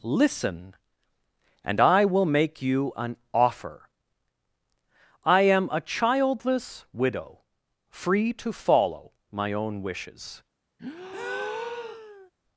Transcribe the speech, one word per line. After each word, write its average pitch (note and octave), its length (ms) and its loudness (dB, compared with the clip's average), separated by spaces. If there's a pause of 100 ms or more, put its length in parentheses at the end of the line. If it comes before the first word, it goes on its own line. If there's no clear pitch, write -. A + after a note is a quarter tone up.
Listen, A2 680 -2 (880)
and G#2 160 -2
I F3 260 6
will F#3+ 200 2
make D3+ 340 0
you C3+ 380 0
an A#2 200 -6 (140)
offer. A2+ 580 0 (1300)
I F3+ 180 6
am F#3+ 300 4
a D#3 80 -2
childless B3+ 1120 -2
widow, G#2 500 -2 (460)
free G#3 460 -2
to A3+ 180 -8
follow F2+ 600 2 (200)
my G2+ 220 -2
own G#2 300 -4
wishes. - 580 -10 (2250)